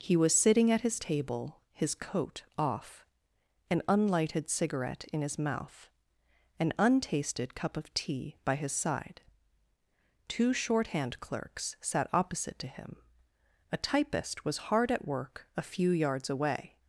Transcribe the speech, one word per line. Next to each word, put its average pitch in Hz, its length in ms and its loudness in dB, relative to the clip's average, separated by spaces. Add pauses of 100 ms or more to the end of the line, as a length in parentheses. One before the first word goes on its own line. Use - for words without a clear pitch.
He 175 160 4
was 160 160 6
sitting 226 380 6
at 226 100 2
his 226 180 -2
table, 131 640 -4 (140)
his - 200 -2
coat - 500 -4 (140)
off, - 480 -4 (640)
an 170 160 4
unlighted 180 640 2
cigarette 139 640 -2
in 156 80 -2
his 147 180 -4
mouth, - 520 -6 (680)
an 165 200 2
untasted 202 760 2
cup - 220 -6
of - 180 -8
tea 135 520 -6
by 135 100 2
his 139 160 -4
side. - 480 -4 (1040)
Two 247 280 2
shorthand 208 680 -2
clerks - 640 -8
sat - 320 -2
opposite - 460 -2
to 135 80 -10
him, - 280 -14 (760)
a - 40 -2
typist - 680 -2
was - 260 -4
hard 233 180 2
at - 160 -2
work 135 420 -8 (100)
a 165 40 -6
few 180 280 0
yards 143 400 0
away. 139 480 -2 (100)